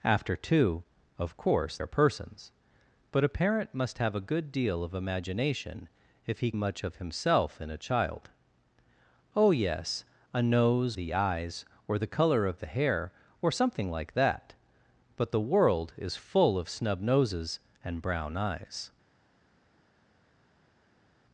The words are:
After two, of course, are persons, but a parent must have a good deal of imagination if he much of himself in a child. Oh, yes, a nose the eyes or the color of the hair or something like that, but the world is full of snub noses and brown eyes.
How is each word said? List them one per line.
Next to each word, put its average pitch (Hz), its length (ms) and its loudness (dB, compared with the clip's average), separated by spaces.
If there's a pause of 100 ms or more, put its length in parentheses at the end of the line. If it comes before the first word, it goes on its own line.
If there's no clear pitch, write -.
After 104 320 2
two, 95 460 2 (380)
of 87 180 -4
course, 87 420 0
are 78 80 -4
persons, - 640 0 (640)
but 139 100 2
a 143 60 2
parent 208 440 0
must 131 260 -4
have 110 180 0
a 98 100 -4
good 156 240 -4
deal 107 320 0
of 87 120 -6
imagination 92 920 -4 (400)
if 113 140 -4
he 120 120 0
much 101 320 -2
of 87 120 -6
himself 90 680 0
in 78 80 -8
a 78 80 -8
child. 85 540 -4 (1000)
Oh, 214 160 6
yes, 87 540 0 (300)
a 123 80 2
nose 120 560 4
the 87 220 -6
eyes 87 500 -2 (240)
or 107 100 0
the 107 80 0
color 147 400 2
of 90 140 -4
the - 60 -8
hair 90 440 -2 (320)
or 170 80 2
something 190 400 -2
like 80 240 -6
that, - 400 0 (640)
but 117 160 -2
the 110 80 2
world 110 580 2
is - 180 -8
full 151 400 2
of 87 140 -2
snub 101 300 -2
noses 104 580 0 (260)
and 87 160 -6
brown 82 360 -4
eyes. - 560 -6 (2500)